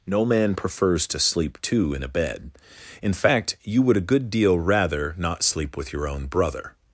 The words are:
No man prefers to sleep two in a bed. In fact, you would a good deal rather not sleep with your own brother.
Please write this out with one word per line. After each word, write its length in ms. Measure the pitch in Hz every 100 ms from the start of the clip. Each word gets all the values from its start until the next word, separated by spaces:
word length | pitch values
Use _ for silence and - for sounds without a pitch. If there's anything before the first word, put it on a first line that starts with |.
| -
No 180 | 101
man 300 | 117 113 107
prefers 520 | 92 90 - 95 85 -
to 140 | 73
sleep 380 | - 85 78 -
two 320 | - 117 82
in 80 | 69
a 60 | 65
bed. 440 | 85 76 52 - - - - - -
In 120 | 104
fact, 420 | 90 - 127 107 -
you 180 | - 113
would 160 | 131 101
a 40 |
good 280 | 87 135 120
deal 280 | 113 98 87
rather 560 | 85 104 87 76 73 82
not 260 | 85 -
sleep 320 | - 80 73 -
with 160 | 69
your 160 | 73 73
own 180 | 71 69
brother. 480 | 80 80 64 - _ _